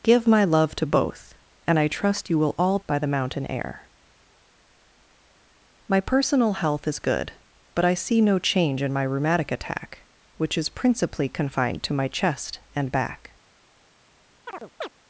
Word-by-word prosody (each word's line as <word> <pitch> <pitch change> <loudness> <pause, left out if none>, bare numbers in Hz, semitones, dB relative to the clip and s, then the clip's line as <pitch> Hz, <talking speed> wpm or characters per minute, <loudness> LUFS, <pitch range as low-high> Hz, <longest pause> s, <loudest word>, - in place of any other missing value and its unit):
Give 235 0 +6
my 220 -3 +6
love 160 -3 +3
to 160 - -1
both, - - -1 0.3
and 165 - +4
I 150 -1 +4
trust 200 +5 -1
you 160 - +3
will 155 -1 +1
all 185 +3 +2
by 145 - 0
the 145 -1 -2
mountain 135 0 -2
air. - - -8 2.0
My 195 - +4
personal 260 0 +2
health 150 -4 -2
is 150 -1 -2
good, - - -2 0.4
but 175 - +2
I 180 0 +4
see 225 +5 +1
no 200 -3 +4
change 165 -7 +1
in 135 -1 -1
my 135 0 0
rheumatic 150 +4 0
attack, - - -7 0.3
which 160 0 -2
is 160 -2 0
principally 235 - 0
confined 135 -5 -2
to - - -2
my 135 -1 0
chest 160 0 -3
and 140 -2 -2
back. - - -4
160 Hz, 150 wpm, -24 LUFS, 145-195 Hz, 2.0 s, Give